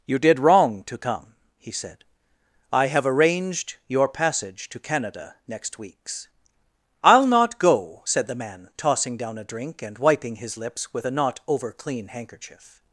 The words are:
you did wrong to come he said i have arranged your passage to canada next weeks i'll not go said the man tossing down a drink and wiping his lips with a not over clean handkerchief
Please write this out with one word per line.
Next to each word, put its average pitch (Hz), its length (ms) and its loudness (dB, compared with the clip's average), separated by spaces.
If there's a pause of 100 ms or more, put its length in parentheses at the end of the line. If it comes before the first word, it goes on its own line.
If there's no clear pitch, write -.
you 131 140 -2
did 156 200 6
wrong 139 460 4
to 120 120 -12
come - 380 -6 (240)
he - 120 -16
said - 320 -12 (680)
i 131 160 2
have 143 180 0
arranged 170 720 0 (120)
your 131 220 0
passage 120 600 -6
to 117 100 -14
canada 104 560 -8 (120)
next - 300 -12
weeks - 500 -16 (760)
i'll 254 240 8
not 240 320 2
go 101 440 2
said 123 220 -2
the 127 80 -8
man 104 420 -12
tossing 131 400 -2
down 113 220 -8
a 107 60 -14
drink 127 380 -12
and 107 160 -12
wiping 123 380 0
his 113 220 -12
lips - 360 -12
with 117 140 -6
a 127 60 -4
not 135 360 -4
over 127 260 -4
clean 120 360 -10
handkerchief - 720 -18 (120)